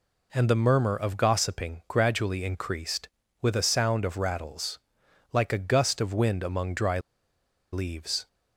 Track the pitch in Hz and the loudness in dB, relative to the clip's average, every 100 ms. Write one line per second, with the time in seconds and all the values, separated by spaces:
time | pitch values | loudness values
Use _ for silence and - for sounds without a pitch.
0 | _ _ _ 131 120 113 117 135 113 101 | _ _ _ 0 4 4 6 4 2 0
1 | 104 98 110 113 - - 85 82 _ 117 | -2 2 2 4 0 -4 -8 -10 _ 2
2 | 113 113 101 92 92 90 - 82 82 - | 2 2 -2 -2 -4 -6 -4 -6 -4 -8
3 | - _ _ _ 120 107 - 127 113 113 | -10 _ _ _ 0 2 0 2 2 0
4 | 98 95 95 87 78 76 - - _ _ | -2 -2 -4 -4 -8 -8 -10 -10 _ _
5 | _ _ _ 120 117 104 92 131 131 - | _ _ _ -2 0 -2 2 2 2 -2
6 | 104 101 113 95 90 92 92 90 104 90 | -2 2 2 0 -2 -2 -2 0 0 0
7 | - _ _ _ _ _ _ 92 90 82 | -6 _ _ _ _ _ _ -6 -6 -8
8 | - - - _ _ | -6 -8 -8 _ _